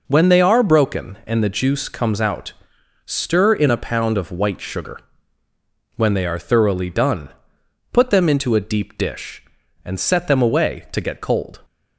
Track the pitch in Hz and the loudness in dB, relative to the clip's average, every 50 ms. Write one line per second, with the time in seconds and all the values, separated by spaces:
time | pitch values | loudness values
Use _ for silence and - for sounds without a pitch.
0 | _ - 131 156 175 185 180 180 180 185 214 247 240 185 156 156 139 - - - | _ 2 2 4 6 6 6 6 4 4 4 2 4 4 4 4 4 2 -2 -8
1 | 71 92 98 - - - 113 113 107 101 95 - 127 131 143 139 - - - - | -8 -8 -16 -16 -6 -2 0 0 0 0 -2 -2 -2 0 -2 -2 -6 -12 -6 -4
2 | 123 110 104 101 110 104 92 - - - - _ - _ _ _ _ _ _ _ | -2 -2 0 0 -2 -2 -4 -6 -10 -16 -18 _ -20 _ _ _ _ _ _ _
3 | _ - - - - - - 175 190 214 214 - 147 135 120 110 - - 120 117 | _ -10 -8 -8 -4 -2 0 2 2 2 2 2 2 2 2 0 -2 -4 -2 -2
4 | 113 113 113 101 87 - 92 85 101 104 90 - - - - 90 80 50 52 - | 0 0 0 -2 -2 -4 -4 -2 -2 -2 -2 -6 -12 -8 -8 -8 -8 -8 -14 -16
5 | _ _ _ _ _ _ _ _ _ _ _ _ _ _ _ _ _ _ _ - | _ _ _ _ _ _ _ _ _ _ _ _ _ _ _ _ _ _ _ 0
6 | 113 107 101 98 90 87 85 85 - - 120 117 107 104 95 92 92 90 82 113 | 0 2 2 0 0 -2 -4 -6 -2 0 2 4 4 2 2 -2 -4 -4 -2 0
7 | 123 143 117 82 73 - - _ _ _ _ _ _ _ _ _ _ _ - 240 | 0 0 -2 -4 -8 -14 -20 _ _ _ _ _ _ _ _ _ _ _ 2 2
8 | 254 - - 190 180 160 147 139 - 127 113 107 104 - 107 107 101 - - - | 2 4 2 2 4 2 2 0 0 0 0 0 0 0 -4 -4 -4 -6 -4 -4
9 | 95 80 60 - - - - - _ _ _ _ _ _ _ _ _ 90 95 - | -4 -4 -4 -10 -14 -16 -16 -18 _ _ _ _ _ _ _ _ _ -8 -8 -6
10 | - - 185 175 - - 139 131 127 117 123 160 160 90 65 71 - - - 104 | -2 -2 -2 -2 0 0 0 2 2 2 2 0 -2 -2 -4 -8 -14 -8 -8 -6
11 | 85 - 73 - - - 120 95 73 - - - - _ _ _ _ _ _ | -4 -6 -8 -8 -4 -2 -2 -2 -2 -6 -14 -20 -20 _ _ _ _ _ _